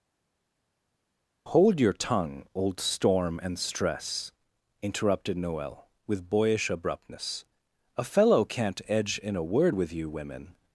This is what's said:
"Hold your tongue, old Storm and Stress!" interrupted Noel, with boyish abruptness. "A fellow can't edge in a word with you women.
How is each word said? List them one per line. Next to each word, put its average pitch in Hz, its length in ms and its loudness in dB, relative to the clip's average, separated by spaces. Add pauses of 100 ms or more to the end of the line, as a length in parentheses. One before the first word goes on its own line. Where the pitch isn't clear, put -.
(1500)
"Hold 180 280 6
your 107 140 6
tongue, 78 600 -2
old 95 280 -2
Storm 90 580 2
and 90 200 -6
Stress!" - 720 -6 (500)
interrupted 101 560 -2
Noel, 80 500 -6 (200)
with 92 220 -4
boyish 110 400 2
abruptness. - 760 -6 (520)
"A 123 80 -4
fellow 196 400 6
can't 104 420 -4
edge 107 320 0
in 104 160 -4
a 85 80 -2
word 123 320 2
with 92 180 0
you 80 200 -6
women. 73 440 -10 (200)